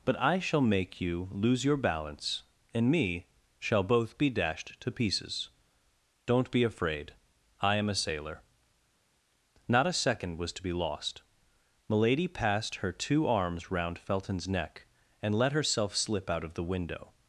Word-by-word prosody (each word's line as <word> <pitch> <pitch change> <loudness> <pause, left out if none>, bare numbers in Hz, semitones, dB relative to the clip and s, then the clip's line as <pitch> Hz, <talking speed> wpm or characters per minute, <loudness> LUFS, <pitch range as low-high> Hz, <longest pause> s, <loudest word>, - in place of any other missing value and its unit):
"But 130 - +1
I 180 +3 +4
shall 165 -5 +2
make 95 -6 +2
you 90 +1 -3
lose 115 +5 +2
your 145 +2 +4
balance, 75 - -2 0.3
and 115 +1 +3
me 95 - +2 0.3
shall 100 - +2
both 115 +3 +2
be 145 -2 +3
dashed 85 -9 -2
to - - -3
pieces." - - -1 0.8
"Don't 125 +1 +3
be 125 -1 +4
afraid. 90 -10 -2 0.5
I 100 +1 +4
am 105 0 +1
a 105 - -1
sailor." 80 -6 -2 1.2
Not 120 +9 +5
a 180 - 0
second 95 - 0
was 85 0 -4
to - - -10
be 90 -2 -3
lost. 85 -1 -3 0.7
Milady 115 +11 +3
passed 105 - -1
her 95 - -3
two 145 - +1
arms 90 -8 0
round 85 -1 -2
Felton's 95 -2 -3
neck, 95 -2 -4 0.3
and 105 0 0
let 130 +5 +3
herself 115 -9 +2
slip 105 -2 0
out 85 -1 -1
of 80 0 -10
the 90 - -4
window. 90 -2 -5
100 Hz, 160 wpm, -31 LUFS, 90-120 Hz, 1.2 s, Not